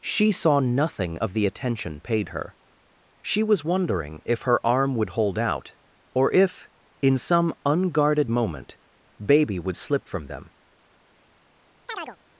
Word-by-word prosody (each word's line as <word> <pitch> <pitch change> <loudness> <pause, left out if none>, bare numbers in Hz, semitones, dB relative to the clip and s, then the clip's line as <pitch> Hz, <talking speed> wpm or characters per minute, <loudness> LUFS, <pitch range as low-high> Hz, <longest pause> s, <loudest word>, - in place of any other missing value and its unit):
She 215 0 +2
saw 155 -6 +3
nothing 125 - -1
of 105 -1 -3
the 110 -2 +1
attention 105 - -4
paid 110 -3 -2
her. - - -8 0.7
She 215 - +1
was 210 -8 +2
wondering 95 - -2
if 120 -1 -1
her 120 -2 +2
arm 130 +3 +2
would 110 -2 -1
hold 105 -5 -1
out - - -3 0.4
or 130 +1 +3
if, 190 -1 +2 0.3
in 135 -1 +4
some 170 +5 +3
unguarded 150 -4 +2
moment, 110 - -3 0.5
baby 140 -5 +3
would 90 +1 -4
slip 140 -1 +1
from 80 -8 -7
them. - - -13
130 Hz, 135 wpm, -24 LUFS, 105-155 Hz, 0.7 s, in